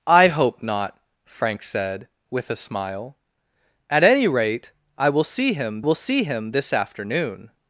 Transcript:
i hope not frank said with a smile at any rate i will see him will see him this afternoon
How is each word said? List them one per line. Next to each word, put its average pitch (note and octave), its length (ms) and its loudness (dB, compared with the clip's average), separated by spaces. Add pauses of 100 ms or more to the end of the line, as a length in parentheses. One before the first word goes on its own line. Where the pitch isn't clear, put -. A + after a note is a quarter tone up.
i F3 220 8
hope D3 340 0
not G#2 360 -4 (260)
frank A2 360 -4
said G2 460 -4 (240)
with B2+ 180 -6
a A#2 60 -4
smile G2+ 640 -8 (680)
at D3+ 160 2
any B3 240 6
rate A#2 440 0 (260)
i D3 120 2
will D3 140 2
see B3+ 300 -2
him A2 300 -6
will D3+ 140 0
see C4 300 -2
him A2 300 -6
this C3+ 200 -2
afternoon G#2+ 800 -6 (200)